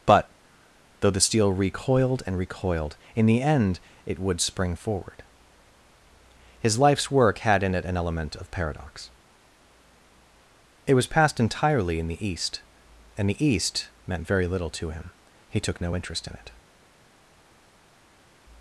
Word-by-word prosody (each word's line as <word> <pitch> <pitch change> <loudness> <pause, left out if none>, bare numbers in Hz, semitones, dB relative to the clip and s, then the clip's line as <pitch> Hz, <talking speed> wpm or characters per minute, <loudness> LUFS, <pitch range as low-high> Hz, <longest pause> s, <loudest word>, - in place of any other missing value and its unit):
But, - - +6 0.7
though 100 - +4
the 95 0 -1
steel 100 +1 +5
recoiled 130 +7 +1
and 95 0 -4
recoiled, 85 -4 -4 0.2
in 110 -1 +4
the 115 +2 +5
end 120 - +2 0.3
it - - -6
would 95 -3 -1
spring 90 +3 0
forward. 100 +1 -7 1.4
His 115 -1 +2
life's 145 +1 +5
work 135 -3 +4
had 100 -3 +3
in 95 -1 0
it 90 -3 -2
an 90 0 -3
element 80 -3 -4
of - - -16
paradox. - - -8 1.7
It 140 - +4
was 125 -2 +4
passed 155 -3 +3
entirely 115 - +1
in 80 - -4
the 85 +4 -8
East; 90 -6 -4 0.5
and 100 -2 0
the 120 +9 -1
East 130 -10 +1 0.2
meant 90 -3 -6
very 95 -3 +1
little 85 -2 -4
to 85 - -7
him; 80 +3 -13 0.3
he - - -3
took - - -4
no 85 0 -4
interest 85 -2 -6
in - - -15
it. - - -18
95 Hz, 145 wpm, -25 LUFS, 85-115 Hz, 1.7 s, But